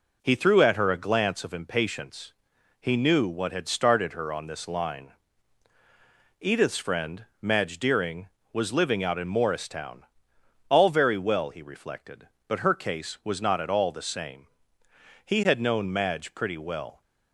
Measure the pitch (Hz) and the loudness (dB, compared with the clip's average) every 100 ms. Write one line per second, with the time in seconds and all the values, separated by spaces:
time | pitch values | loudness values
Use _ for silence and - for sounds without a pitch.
0 | _ _ - 127 185 202 127 98 98 90 | _ _ 0 4 6 8 6 4 2 0
1 | 95 113 104 90 90 87 82 120 110 - | 0 2 2 -2 -8 -10 -4 -2 -2 -4
2 | 69 - - _ _ _ _ _ - 123 | -12 -14 -18 _ _ _ _ _ -2 2
3 | 139 165 101 85 90 90 85 - 120 117 | 4 4 2 -2 -4 -4 -6 2 4 4
4 | 87 85 78 76 78 78 - 87 85 69 | 2 -4 -6 -6 -8 -10 -6 -4 -4 -6
5 | 67 _ _ _ _ _ _ _ _ _ | -14 _ _ _ _ _ _ _ _ _
6 | _ _ _ _ 180 226 170 - - 85 | _ _ _ _ -2 2 2 2 -2 -2
7 | 80 92 - _ 101 107 90 85 127 123 | -2 -10 -16 _ 0 2 0 -2 0 2
8 | 85 82 98 _ _ 113 104 131 165 104 | 0 -6 -14 _ _ -4 -2 0 0 0
9 | 92 87 90 107 117 85 - 80 71 62 | 0 -2 -2 0 0 -2 -6 -10 -10 -14
10 | _ _ _ _ _ _ _ 143 190 151 | _ _ _ _ _ _ _ 4 6 4
11 | 135 101 95 101 76 85 71 69 78 67 | 2 2 0 0 -2 -10 -16 -14 -12 -12
12 | - 69 - _ _ 98 - 180 104 82 | -14 -20 -20 _ _ 0 0 0 -4 -6
13 | - - 107 95 107 90 82 101 92 78 | -8 -10 -6 -2 0 0 0 0 0 -4
14 | - 92 78 67 - _ _ _ _ _ | -8 -8 -10 -14 -20 _ _ _ _ _
15 | - - - 214 196 131 120 113 98 98 | -20 -20 -2 0 2 2 2 0 0 -2
16 | 98 78 - - 107 82 78 82 62 - | -2 -4 -8 -6 -6 -4 -6 -6 -8 -14
17 | _ _ _ | _ _ _